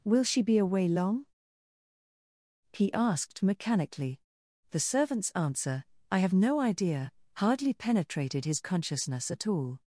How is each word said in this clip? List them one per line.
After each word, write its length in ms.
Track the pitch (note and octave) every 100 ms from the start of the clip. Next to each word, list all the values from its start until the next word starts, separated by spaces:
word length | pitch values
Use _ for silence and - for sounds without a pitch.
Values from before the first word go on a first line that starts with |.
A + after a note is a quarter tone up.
"Will 200 | G#3 A#3+
she 180 | B3 C4
be 160 | A3 G#3+
away 300 | F#3+ F#3+ F3+
long?" 400 | F3 F#3 A#3+ C#4+ _ _ _ _ _ _ _ _ _ _ _ _ _ _
he 180 | - G3
asked 500 | - A#3 D#3+ - -
mechanically. 760 | G3 G3+ A3+ A3 D3 - C3+ C3 _ _ _ _ _
The 80 | D#3+
servant's 500 | - C4 D4 B3 -
answer, 540 | F#3 D3+ C#3 C#3 C3 - - _
"I 60 | F#3+
have 160 | F#3
no 280 | F#3+ A3+ D4
idea," 500 | B3 G3+ F#3 C#3+ C3+ _ - -
hardly 380 | G3+ C4 C#4
penetrated 680 | A3+ A3+ A3+ D#3 D#3 C3+ C#3+
his 180 | D3+ D3
consciousness 720 | - F3 - C#3+ - B2+ -
at 160 | E3+ A3
all. 320 | F3+ B2+ C3 _